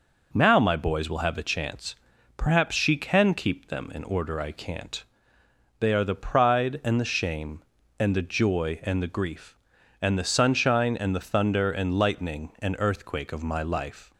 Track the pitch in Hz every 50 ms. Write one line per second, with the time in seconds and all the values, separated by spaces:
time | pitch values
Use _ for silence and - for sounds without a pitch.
0 | _ _ _ _ _ _ - 104 147 214 233 190 113 90 85 80 80 85 78 78
1 | 80 80 82 80 82 82 80 82 76 - - 87 76 - - - - - - _
2 | _ _ _ _ _ _ _ - - 151 165 170 156 - - - - 151 156 143
3 | - - - 196 208 202 175 - - 101 90 - - _ - 67 - - - 78
4 | - - 98 92 82 78 80 78 76 76 73 - - - 85 - - - - -
5 | - _ _ _ _ _ _ _ _ _ _ _ _ _ _ _ 113 110 107 104
6 | 101 95 95 - - - - 135 123 120 123 123 123 131 131 143 - 117 113 120
7 | 120 - - - - 87 80 76 78 76 76 85 _ _ _ _ _ _ _ _
8 | 110 104 98 95 87 - - - 113 104 92 87 82 80 82 - - 98 92 92
9 | 90 85 - 104 98 85 78 - - - _ _ _ _ _ _ _ _ _ _
10 | - 98 98 95 87 - - - 123 127 131 - - 131 120 117 120 120 117 -
11 | 101 98 92 90 - - - 104 101 104 98 101 98 98 90 98 95 90 90 98
12 | 104 104 90 - 90 85 76 76 78 - _ - - 98 92 - 104 104 98 -
13 | - - - 76 71 - - 80 80 80 80 80 80 82 85 78 69 71 - -
14 | - - _